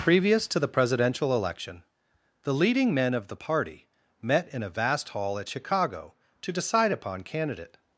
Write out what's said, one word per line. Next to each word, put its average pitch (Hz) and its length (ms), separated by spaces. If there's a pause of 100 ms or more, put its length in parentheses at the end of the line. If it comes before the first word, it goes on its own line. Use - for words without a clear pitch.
Previous 196 460
to - 120
the 143 80
Presidential 123 640
election, 90 520 (580)
the 139 140
leading 240 360
men 131 220
of 113 140
the 104 80
party 113 560 (320)
met 143 340
in 117 80
a 101 60
vast 117 400
hall 101 300
at 101 100
Chicago 127 640 (280)
to 185 120
decide 208 400
upon 95 300
candidate. 139 540 (200)